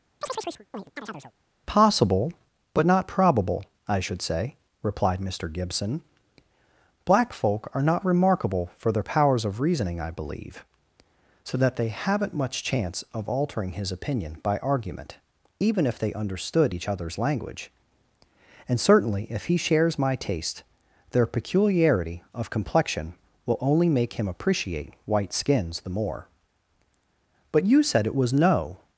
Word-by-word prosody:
"Possible, 205 - +5 0.4
but 155 - +3
not 185 +2 +4
probable, 120 - +2 0.2
I 100 -1 +1
should 90 -1 -4
say," 100 - -3 0.3
replied 100 -3 0
Mister 95 -3 -6
Gibson. 90 - -4 1.0
"Black 245 - +4
folk 105 0 -2
are 135 - 0
not 165 +5 +2
remarkable 175 - +2
for 115 - 0
their 110 -1 -1
powers 135 -5 +3
of 105 +2 -4
reasoning, 130 - 0
I 80 0 -6
believe, - - -11 0.8
so - - -5
that 130 -1 +2
they 115 -1 -1
haven't 195 - -2
much 130 -3 -2
chance 110 -11 -2
of 110 -2 -6
altering 125 -8 -3
his 95 +2 -5
opinion 90 - -5
by 100 -1 0
argument, 135 -3 -4 0.4
even 195 - +2
if 115 - -2
they 110 -1 -3
understood 105 - 0
each 90 +3 -6
other's 85 -5 -5
language; - - -3 1.0
and 125 -2 0
certainly 115 - +4
if 110 - -6
he 175 0 +2
shares 160 -1 +2
my 135 -1 +2
taste, 95 -9 -5 0.5
their 120 -2 +3
peculiarity 130 - +2
of - - -7
complexion 80 +3 -1 0.3
will 120 - 0
only 155 +6 +3
make 120 -6 +1
him 105 -4 -3
appreciate 90 - -3
white 105 -3 -1
skins 90 - 0
the - - -12
more." 105 +3 -5 1.2
"But 155 - +3
you 275 +8 +7
said 115 - +2
it 110 - -3
was 130 -2 +1
no 145 - +3
115 Hz, 140 wpm, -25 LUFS, 95-155 Hz, 1.2 s, you